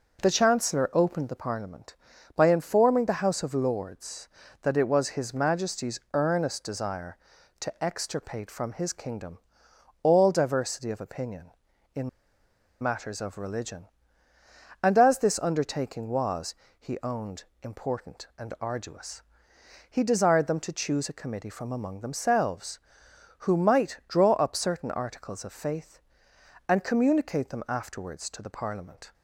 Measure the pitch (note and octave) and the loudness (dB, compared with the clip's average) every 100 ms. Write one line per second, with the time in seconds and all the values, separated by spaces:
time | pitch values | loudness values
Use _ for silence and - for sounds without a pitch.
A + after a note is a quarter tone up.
0 | _ - F#3+ - A3+ A#3 - D3 C3 E3 | _ 0 2 4 4 4 0 0 2 2
1 | F3 - C3 B2+ B2+ A2+ G2 D2 - _ | 2 0 -6 -6 -6 -6 -8 -14 -20 _
2 | _ - - - D#3+ E3+ - G#3 A#3+ B3+ | _ -20 -10 4 6 6 4 4 6 4
3 | A3+ F#3 G3 F3+ D3 C3+ C3 A2 F#2+ - | 0 0 0 0 -2 0 0 0 -6 -12
4 | - - - _ - _ C#3+ C#3 B2 C#3+ | -16 -16 -18 _ -20 _ 0 2 4 4
5 | C3+ - A#2+ C3 C#3+ E3+ F#3 - B2 A#2 | 2 -6 -6 -2 0 0 -4 -6 -8 -8
6 | _ C#3+ D3+ F3 D3+ - - G#2 G#2 F#2 | _ 0 2 0 -2 -4 -8 -6 -4 -6
7 | F2 - _ _ _ _ - - E3 - | -10 -16 _ _ _ _ -10 -4 -6 -4
8 | - D#3 - A#2 G#2 - A#2 A2+ F3 - | -6 -8 -8 -10 -10 -6 -8 -4 -6 -6
9 | B2+ A2+ F#2 F2 _ _ _ _ _ _ | -8 -8 -10 -14 _ _ _ _ _ _
10 | D#3 F3 F#3+ E3+ C3+ C3+ A#2+ - A#2 G#2+ | 4 6 6 4 2 2 -2 -6 -6 -8
11 | G2+ - B2 F#2 F2 _ _ _ _ - | -10 -8 -8 -8 -16 _ _ _ _ -8
12 | B2+ _ _ _ _ _ _ _ B2 A2+ | -8 _ _ _ _ _ _ _ -4 -2
13 | - G#2 G#2 G#2 G2 A2 A#2 F2+ F#2+ _ | -8 -8 -8 -6 -6 -6 -6 -12 -16 _
14 | _ _ _ _ _ - - - F#3+ G3 | _ _ _ _ _ -20 -20 0 4 8
15 | B3+ C4 G#3+ - E3+ D#3 C#3 D3+ C3 - | 8 6 2 2 0 0 0 -2 -4 -6
16 | A2+ B2 A#2+ F2 E2 - _ _ - B2+ | -4 -2 0 -2 -6 -12 _ _ -10 -6
17 | B2 A#2+ G#2+ F2+ - _ A#2+ G#2+ - B2 | -6 -6 -8 -12 -16 _ -14 -8 -6 -6
18 | - - - - A2+ - A2+ A#2+ - - | -8 -18 -20 -14 -12 -8 -6 -6 -8 -14
19 | - - _ _ _ _ - - _ - | -16 -16 _ _ _ _ -20 -20 _ -2
20 | A#3 A3 F#3+ D#3+ D3+ D#3+ - D#3+ - D3 | 2 4 6 4 4 -2 -4 -8 -2 -2
21 | C#3 - C3 G#2 G#2 - A#2+ B2 G2 G2 | -2 -8 -8 -8 -10 -10 -8 -6 -8 -8
22 | A#2 C#3+ - A#3 B2+ F2 - - _ _ | -8 -4 2 2 2 -4 -12 -16 _ _
23 | - - - _ - F3 F#3 C4 G3 - | -20 -20 -20 _ 0 4 4 4 2 -8
24 | _ E3+ G3 - D3 - F#3 F3 B2+ - | _ 4 6 6 2 0 -4 -4 -4 -4
25 | B2 - - F#2+ G2+ - D3 D#3 - - | -6 -8 -12 -10 -12 -8 -6 -6 -10 -20
26 | _ _ _ _ - - - F#3+ - A#3 | _ _ _ _ -20 -14 0 2 4 4
27 | B3+ D#4 - D3+ B2+ B2 - B2 - - | 4 4 2 -2 -2 -6 -4 -6 -6 -10
28 | F#2 D2+ - - G2+ - A2 G#2 F2 D#2+ | -10 -10 -12 -10 -14 -8 -6 -6 -12 -18
29 | - _ | -20 _